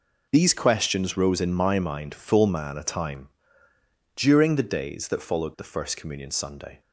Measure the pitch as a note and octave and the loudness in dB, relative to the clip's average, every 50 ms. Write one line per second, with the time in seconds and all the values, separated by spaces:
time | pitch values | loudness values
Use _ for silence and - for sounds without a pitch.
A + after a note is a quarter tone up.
0 | _ _ _ _ _ _ - D3+ F3+ F3 - - - B2+ A2+ G#2 - - - F#2+ | _ _ _ _ _ _ 4 4 4 4 0 4 4 4 4 4 0 -2 0 -2
1 | F#2 F2 - F#2+ F#2 F#2+ F#2 F2 F#2 F2 F2+ F2+ F#2 F#2+ G2 G2 F2+ E2 D2 D2 | -2 -2 0 2 2 2 2 2 0 -2 0 2 2 2 2 0 0 -2 -6 -8
2 | D2+ C#2+ - - - - A2+ G#2+ G#2+ G2+ F2+ D#2 D2+ C#2+ C#2+ D2+ D2+ - - F#2+ | -8 -12 -14 -16 -2 2 4 4 4 4 2 -2 -4 -6 -8 -8 -8 -6 -6 -4
3 | E2 D2+ C#2 C#2 C2+ - _ _ _ _ _ _ _ _ _ _ _ _ _ _ | -6 -6 -8 -10 -14 -18 _ _ _ _ _ _ _ _ _ _ _ _ _ _
4 | _ _ _ - A#2 C3+ C#3+ D3 D#3 D#3+ D#3 C#3 A#2+ G2 - D#2 C#2 D2 D#2+ - | _ _ _ 0 4 6 6 6 6 4 2 0 0 -2 -4 -4 -4 -8 -10 -12
5 | - - - - - - F2+ E2 D#2+ D#2 - - - - - - C#2+ - - - | -6 -6 -6 -6 -4 -4 -4 -2 -2 -6 -8 -12 -16 -8 -8 -8 -6 -6 -10 -10
6 | - D#2+ D2 C#2 C#2 C#2 - - - C#2+ C#2+ C#2 - - C2 _ _ _ | -8 -10 -10 -10 -10 -8 -8 -8 -8 -8 -12 -14 -16 -16 -18 _ _ _